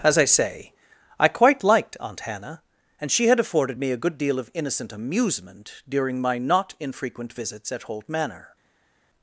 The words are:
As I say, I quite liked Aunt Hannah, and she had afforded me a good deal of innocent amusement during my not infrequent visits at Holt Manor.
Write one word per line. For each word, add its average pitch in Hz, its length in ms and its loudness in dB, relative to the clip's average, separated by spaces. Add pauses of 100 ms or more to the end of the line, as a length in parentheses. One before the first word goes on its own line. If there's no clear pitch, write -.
As 151 140 4
I 151 80 6
say, - 480 0 (460)
I 156 80 6
quite 269 360 4
liked 196 360 2
Aunt 107 220 -12
Hannah, 110 420 -10 (360)
and 151 120 -6
she 240 160 2
had 233 120 6
afforded 135 400 0
me 135 140 -2
a 123 60 -2
good 160 180 -2
deal 135 240 0
of 120 140 -10
innocent 135 400 -6
amusement 107 800 -4 (120)
during 131 360 -2
my 127 160 0
not 170 420 0
infrequent 127 540 -8
visits 107 360 -10
at 120 140 -8
Holt 107 240 -10
Manor. 147 420 -4 (720)